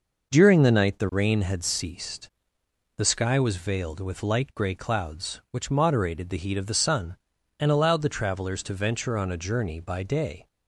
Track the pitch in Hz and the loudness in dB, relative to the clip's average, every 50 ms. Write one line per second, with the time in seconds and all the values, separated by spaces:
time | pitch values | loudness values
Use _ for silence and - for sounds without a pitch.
0 | _ _ _ _ _ _ 135 147 190 208 190 165 139 123 117 107 98 101 - _ | _ _ _ _ _ _ 6 8 8 10 10 8 8 8 6 6 4 2 0 _
1 | 107 92 90 98 101 107 110 107 98 90 98 87 82 - - - - 82 85 - | -4 -2 0 0 2 2 2 0 0 -2 -4 -4 -4 -4 -4 -4 -6 -8 -10 -10
2 | - - - - - - _ _ _ _ _ _ _ _ _ _ _ _ _ - | -12 -12 -12 -14 -16 -20 _ _ _ _ _ _ _ _ _ _ _ _ _ -2
3 | 107 - - - 113 117 131 135 131 117 98 87 85 101 98 95 90 80 78 87 | 0 0 0 0 0 0 2 2 2 0 0 -2 -4 -4 -4 -2 -4 -6 -8 -8
4 | 95 92 90 - - 104 107 120 139 - _ - 104 95 90 - - - 117 104 | -8 -8 -6 -4 -2 0 0 0 -2 -4 _ -4 -2 -2 -2 -6 -4 -4 -2 -2
5 | 90 78 80 80 - - - - _ _ - 123 - - 139 143 156 170 147 117 | -2 -6 -10 -10 -10 -12 -12 -14 _ _ -8 -8 -4 -2 0 2 2 2 2 2
6 | 92 85 85 - 90 87 95 90 85 98 98 98 95 98 - - - - 160 120 | 0 0 -2 -6 -6 -6 -6 -6 -4 -4 -4 -4 -4 -4 -2 -2 0 0 0 -2
7 | 87 85 92 _ _ _ _ _ _ _ _ _ 147 147 147 147 156 165 170 160 | -4 -8 -12 _ _ _ _ _ _ _ _ _ 0 2 2 4 4 2 2 2
8 | 147 143 - - 113 98 95 92 92 92 95 92 - - 101 95 101 107 117 - | 0 -2 -2 -2 -2 -2 -2 -2 -4 -4 -4 -6 -6 -8 -4 -2 -2 -2 -2 -2
9 | - 127 117 107 95 92 90 85 85 92 110 123 110 85 80 - 87 - 90 92 | -4 -2 -2 -2 -2 -2 -4 -4 -4 -2 -2 -2 -2 -4 -6 -8 -8 -6 -6 -6
10 | 95 95 139 156 156 90 - - - _ _ _ _ | -4 -2 -2 -2 -2 -4 -8 -12 -18 _ _ _ _